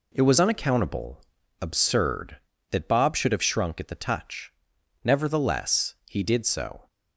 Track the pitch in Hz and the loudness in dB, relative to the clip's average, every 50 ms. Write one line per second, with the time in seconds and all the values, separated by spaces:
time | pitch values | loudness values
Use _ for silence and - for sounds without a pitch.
0 | _ _ _ - 135 131 131 147 175 214 220 - - 143 127 123 95 71 - 62 | _ _ _ 2 4 6 6 6 4 2 0 0 0 0 2 2 0 -2 -4 -8
1 | 57 58 62 - _ _ _ _ _ _ _ _ 90 80 - - - - - 117 | -8 -10 -14 -18 _ _ _ _ _ _ _ _ -8 -2 0 0 0 2 2 2
2 | 87 69 58 50 - - - - _ _ _ _ _ _ - 92 - _ 117 120 | 2 2 -2 -4 -8 -14 -18 -20 _ _ _ _ _ _ -4 -4 0 _ 2 4
3 | 131 156 160 - - - 110 95 - - - 113 95 85 78 - 87 - 82 - | 4 2 0 0 0 0 0 0 0 -2 0 0 -2 -2 -4 -8 -10 -10 -10 -10
4 | - - 117 - - - - - - - _ _ _ _ _ _ _ _ _ _ | -4 -4 -4 -6 -6 -14 -16 -16 -16 -18 _ _ _ _ _ _ _ _ _ _
5 | _ 107 139 139 151 147 151 156 143 107 73 58 - - - - - - _ _ | _ 0 2 2 2 -2 0 0 0 0 -2 -2 -2 -2 -2 -2 -2 -4 _ _
6 | _ _ - 101 95 101 117 120 110 - - 76 62 52 - - - _ _ _ | _ _ -6 -4 0 0 0 0 0 -2 -4 -2 -6 -8 -10 -16 -20 _ _ _
7 | _ _ _ | _ _ _